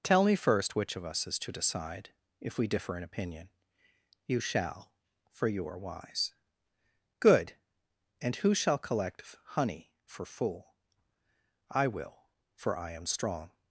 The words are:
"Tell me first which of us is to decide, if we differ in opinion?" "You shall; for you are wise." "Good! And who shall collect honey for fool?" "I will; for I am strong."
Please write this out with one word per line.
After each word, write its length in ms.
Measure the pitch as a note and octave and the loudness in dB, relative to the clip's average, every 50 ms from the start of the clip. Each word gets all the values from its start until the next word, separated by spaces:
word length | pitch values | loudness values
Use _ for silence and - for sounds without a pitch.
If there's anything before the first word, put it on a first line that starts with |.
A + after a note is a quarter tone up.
| - | 4
"Tell 200 | - F#3+ F#3 G3 | 6 6 6 8
me 120 | G#3 G#3 | 6 4
first 400 | - - - A2+ G2+ - - - | 4 4 4 4 4 2 0 -2
which 200 | G#2+ G2+ - - | -2 -2 -2 -6
of 100 | F#2+ F2 | -8 -8
us 220 | D#2+ D#2+ - - | -6 -6 -6 -6
is 100 | F#2 - - | -4 -6 -6
to 120 | - - | -6 -8
decide, 600 | F2+ F2 - - - F2+ D#2+ D#2+ E2+ F#2+ G2+ - _ _ _ _ _ _ | -4 0 0 0 0 -2 -6 -6 -8 -10 -12 -16 _ _ _ _ _ _
if 180 | - A2+ - | -8 -4 0
we 100 | - A#2 | 0 0
differ 300 | G#2 G#2+ G#2 - - F2+ | 2 0 -2 -2 -4 -6
in 60 | F2 F2 | -6 -8
opinion?" 460 | E2 - - F#2+ F2 E2 D#2+ E2+ - _ _ _ _ _ _ _ _ _ _ _ _ - _ _ | -8 -6 -6 -6 -6 -8 -10 -14 -18 _ _ _ _ _ _ _ _ _ _ _ _ -20 _ _
"You 140 | - B2+ A#2 | -2 -2 -2
shall; 540 | - - - A2+ F2+ E2 - - - _ _ _ _ _ _ _ _ _ | 0 0 -2 -2 -2 -2 -6 -10 -16 _ _ _ _ _ _ _ _ _
for 180 | _ - B2 | _ -2 0
you 200 | A2+ G#2 G2 F2 | 0 0 -2 -4
are 100 | D2+ F#2 | -6 -6
wise." 560 | F#2 G2 F#2 E2 E2 - - - - - - _ _ _ _ _ _ _ _ _ _ _ _ _ _ _ _ _ _ | -8 -8 -8 -8 -10 -12 -10 -6 -4 -4 -4 _ _ _ _ _ _ _ _ _ _ _ _ _ _ _ _ _ _
"Good! 360 | - A3+ E3+ G#2 E2+ - - _ _ _ _ _ _ _ _ _ _ _ _ _ | 8 8 8 8 4 -2 -12 _ _ _ _ _ _ _ _ _ _ _ _ _
And 160 | - B2 B2 | -4 -4 -2
who 160 | - - G3+ G#3 | 2 2 4 4
shall 240 | - - - D3 | 4 2 2 0
collect 580 | C#3 - - B2+ G#2+ F#2+ F2+ - - - - - - _ | 0 0 -2 0 0 0 -2 -6 -10 -20 -20 -20 -20 _
honey 520 | - - D3+ C#3 G#2+ D#2 - - _ _ _ _ | -6 -2 0 0 0 -2 -6 -12 _ _ _ _
for 200 | - - - - | -20 -12 -12 -12
fool?" 500 | - - - B2+ G#2 F2 E2 - _ _ _ _ _ _ _ _ _ _ _ _ _ _ _ _ _ _ _ _ _ | -12 -4 -4 -4 -2 -4 -6 -16 _ _ _ _ _ _ _ _ _ _ _ _ _ _ _ _ _ _ _ _ _
"I 180 | - C#3 C#3 | 0 2 2
will; 420 | C3 G#2 E2+ D2 - - _ _ _ _ _ _ _ _ | 2 0 -4 -8 -8 -12 _ _ _ _ _ _ _ _
for 200 | - - A2 G2+ | -4 -2 -2 -2
I 140 | - F2 E2 | -2 -6 -8
am 140 | E2 E2 E2+ | -10 -8 -4
strong." 460 | - - - - G#2+ F2 D#2+ E2 E2 _ _ _ _ | -4 -2 -2 -2 -4 -4 -6 -10 -14 _ _ _ _